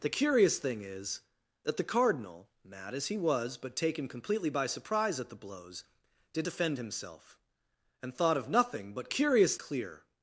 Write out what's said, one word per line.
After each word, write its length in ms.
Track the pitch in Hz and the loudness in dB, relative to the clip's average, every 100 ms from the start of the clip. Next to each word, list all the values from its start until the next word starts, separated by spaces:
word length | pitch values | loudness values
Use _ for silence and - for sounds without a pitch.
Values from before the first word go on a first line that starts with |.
The 80 | 147 | -2
curious 480 | - 294 262 185 - | 2 4 6 6 4
thing 240 | 135 110 | -2 -4
is, 400 | 98 95 101 - _ _ _ _ | -6 -8 -8 -8 _ _ _ _
that 140 | - 151 | -4 -2
the 60 | |
cardinal, 680 | 165 226 247 151 98 85 107 _ | 0 4 4 2 -4 -12 -18 _
mad 320 | 95 95 95 | -18 -12 -6
as 120 | 135 - | -6 -4
he 100 | 208 | 0
was, 400 | 165 131 120 135 | 2 2 0 -6
but 180 | - | -8
taken 320 | - 160 151 135 | -2 -2 0 -6
completely 420 | 123 - 214 165 | -8 -2 -2 0
by 160 | 139 | -2
surprise 540 | 131 - - 214 214 135 | -2 -4 -2 0 0 -2
at 100 | 120 | -6
the 60 | |
blows, 480 | - 101 95 87 90 - _ _ _ _ | -10 -12 -12 -12 -16 -16 _ _ _ _
did 140 | 156 | -6
defend 320 | 160 - 165 131 | -6 -2 -2 -2
himself, 600 | 113 - 92 80 - - _ _ _ _ _ _ | -6 -8 -10 -14 -20 -20 _ _ _ _ _ _
and 120 | 127 | -12
thought 240 | - 170 151 | 2 4 4
of 100 | 120 | 2
nothing 460 | 208 233 123 98 | 2 2 -4 -8
but 180 | 104 - | -10 -4
curious 480 | - 294 247 185 | 0 4 6 6
clear. 480 | - - 139 98 78 _ _ | 4 -4 -4 -4 -12 _ _